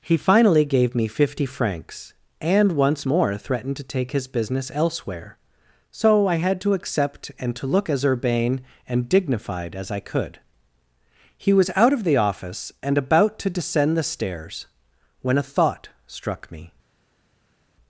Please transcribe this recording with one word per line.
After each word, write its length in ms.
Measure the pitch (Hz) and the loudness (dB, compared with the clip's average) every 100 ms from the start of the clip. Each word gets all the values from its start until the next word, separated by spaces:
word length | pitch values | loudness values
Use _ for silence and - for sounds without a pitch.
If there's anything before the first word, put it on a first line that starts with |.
He 160 | - 165 | 0 0
finally 480 | - 208 226 156 | 4 4 6 4
gave 300 | 147 131 123 | 4 2 2
me 120 | 123 110 | 0 -2
fifty 380 | - 143 - | 0 0 0
francs, 680 | 135 - 113 85 - - - _ _ _ | -6 -2 -2 -2 -10 -18 -20 _ _ _
and 300 | 160 196 208 | 0 2 2
once 360 | 156 139 127 | 2 2 0
more 320 | 131 160 123 101 | -2 0 0 -2
threatened 380 | - 123 127 139 | -4 -4 -4 -8
to 60 | |
take 300 | 131 131 127 | -6 -6 -4
his 160 | 143 131 | -4 -4
business 420 | 120 107 131 131 | -4 -2 -4 -4
elsewhere, 640 | 151 165 - - 87 101 - _ _ _ _ _ | -2 -2 -2 -8 -10 -12 -20 _ _ _ _ _
so 380 | - 220 214 202 | 0 2 4 2
I 80 | 165 | 0
had 240 | 180 185 | 0 0
to 100 | 202 | 0
accept 600 | 190 - - 143 - - - | -2 -2 -2 -2 -4 -18 -6
and 200 | 123 120 | -6 -4
to 100 | 135 | 0
look 220 | 185 196 | 0 0
as 160 | 143 | 0
urbane 560 | 135 127 123 120 120 131 127 _ - | 0 0 0 0 0 -2 -6 _ -4
and 220 | 123 123 | -4 2
dignified 680 | 190 170 113 - 90 85 | 2 2 -4 -2 -8 -6
as 160 | 92 95 | -8 -6
I 80 | 101 | -6
could. 400 | - 143 85 - _ _ _ _ _ _ _ _ _ _ | -4 -4 -4 -10 _ _ _ _ _ _ _ _ _ _
He 160 | - | 2
was 180 | 196 180 | 4 4
out 180 | 190 240 | 4 2
of 120 | 277 | 4
the 120 | 180 135 | 2 2
office 540 | 104 95 90 - - _ | 2 -2 -10 -10 -12 _
and 160 | 139 139 | 0 0
about 420 | 131 165 208 - | 4 4 4 0
to 100 | 202 | -4
descend 460 | 175 - 151 147 165 | -4 -2 0 2 0
the 80 | |
stairs 640 | 147 - 101 87 78 - - _ _ _ _ _ | -2 -4 -6 -6 -10 -14 -18 _ _ _ _ _
when 160 | 131 135 | -2 -2
a 60 | |
thought 460 | 139 - 156 95 - _ _ | 0 0 0 -2 -16 _ _
struck 420 | - - 92 - | -10 -8 -8 -10
me. 220 | 80 85 _ _ _ _ _ _ _ _ _ _ _ | -16 -16 _ _ _ _ _ _ _ _ _ _ _